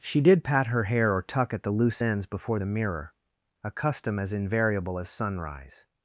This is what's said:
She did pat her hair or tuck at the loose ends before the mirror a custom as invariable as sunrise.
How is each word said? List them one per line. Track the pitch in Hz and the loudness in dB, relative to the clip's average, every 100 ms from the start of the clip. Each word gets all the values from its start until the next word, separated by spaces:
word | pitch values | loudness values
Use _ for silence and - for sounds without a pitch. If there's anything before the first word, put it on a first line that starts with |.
She | - 151 | 0 4
did | 143 185 | 6 6
pat | - 139 120 | 4 0 2
her | 120 | 0
hair | 101 120 110 | 2 2 4
or | 95 | 2
tuck | - 131 123 | 0 -2 -2
at | 107 | -2
the | 104 | -2
loose | 104 120 110 | 2 2 2
ends | 117 104 | 0 0
before | 92 101 - 107 | -4 -8 -4 -2
the | 98 | -2
mirror | 107 107 82 73 _ _ _ _ _ | -2 -2 -4 -8 _ _ _ _ _
a | 107 | -12
custom | - 151 - 117 101 | -4 -4 -4 -4 -2
as | 98 | -2
invariable | 104 98 110 110 101 90 90 | -4 -2 2 2 0 -2 -6
as | 90 | -6
sunrise. | - 107 95 78 71 67 - _ _ | -4 -4 -4 -8 -12 -16 -20 _ _